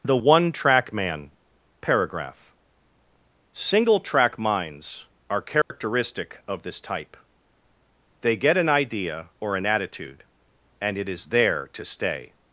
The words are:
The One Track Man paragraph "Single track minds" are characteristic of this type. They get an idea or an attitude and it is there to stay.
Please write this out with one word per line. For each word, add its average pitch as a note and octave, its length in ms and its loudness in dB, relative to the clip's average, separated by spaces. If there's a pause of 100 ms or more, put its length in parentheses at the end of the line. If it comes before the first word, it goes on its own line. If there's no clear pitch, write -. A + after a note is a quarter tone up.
The C3+ 140 2
One D#3 380 6
Track C3 400 2
Man E2 380 -4 (500)
paragraph F2 720 -4 (960)
"Single A3 480 2
track B2+ 400 2
minds" F2+ 680 -4 (220)
are G2+ 120 0
characteristic A#2 1040 -4
of F#2 160 -6
this F2 160 -10
type. - 380 -10 (1040)
They A2+ 160 2
get C#3+ 200 2
an E3+ 120 2
idea G2+ 600 -2 (100)
or G2+ 160 -2
an F#2+ 80 -4
attitude F#2+ 580 -4 (580)
and G2+ 160 -2
it G2 120 -4
is F2+ 260 -8
there F2+ 380 2
to E2+ 100 -12
stay. D2+ 520 -6 (180)